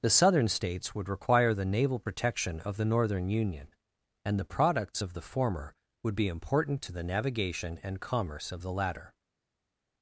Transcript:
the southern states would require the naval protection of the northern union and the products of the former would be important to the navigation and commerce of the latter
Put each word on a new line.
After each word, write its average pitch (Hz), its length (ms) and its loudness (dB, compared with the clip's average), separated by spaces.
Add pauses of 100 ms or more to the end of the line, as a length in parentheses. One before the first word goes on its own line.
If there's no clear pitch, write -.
the 117 80 2
southern 170 380 6
states 90 480 -2
would 98 120 -4
require 120 460 4
the 98 120 0
naval 120 340 2
protection 95 600 -2
of 101 180 -4
the 107 80 2
northern 107 420 2
union 98 400 -2 (560)
and 101 160 0
the 92 60 -4
products 139 560 0
of 92 120 -4
the 85 100 -8
former 92 520 -2 (300)
would 110 100 0
be 101 140 2
important 139 540 -2
to - 100 -12
the 87 100 -6
navigation 92 800 -2
and 95 180 -6
commerce 85 520 -4
of 87 100 -10
the 92 120 -6
latter 95 420 -4 (880)